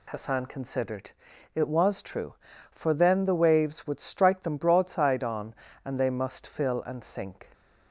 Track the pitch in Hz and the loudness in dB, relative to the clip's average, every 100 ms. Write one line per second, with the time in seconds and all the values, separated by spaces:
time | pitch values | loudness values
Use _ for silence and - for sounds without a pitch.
0 | - 139 - 135 127 139 123 135 113 104 | -10 -10 -2 -2 -4 -10 -6 -4 -4 -8
1 | - _ - - - - 139 156 190 190 | -10 _ -20 -20 -8 -4 0 2 2 0
2 | - 110 78 - - - - - 160 151 | -6 -6 -6 -10 -20 -20 -20 -6 -2 4
3 | 175 190 190 175 165 160 156 156 - 143 | 4 4 2 4 6 6 2 -4 -8 -6
4 | - - 190 190 170 147 170 175 180 - | -6 4 4 4 -4 -2 4 4 2 0
5 | 147 131 120 110 107 - - - 131 131 | 2 2 -2 -4 -8 -14 -20 -14 -8 -2
6 | 131 127 131 - - - 135 123 - 127 | 0 0 -4 -6 -10 -2 -2 -2 -4 -8
7 | - - 95 - - _ _ _ _ | -8 -8 -10 -12 -20 _ _ _ _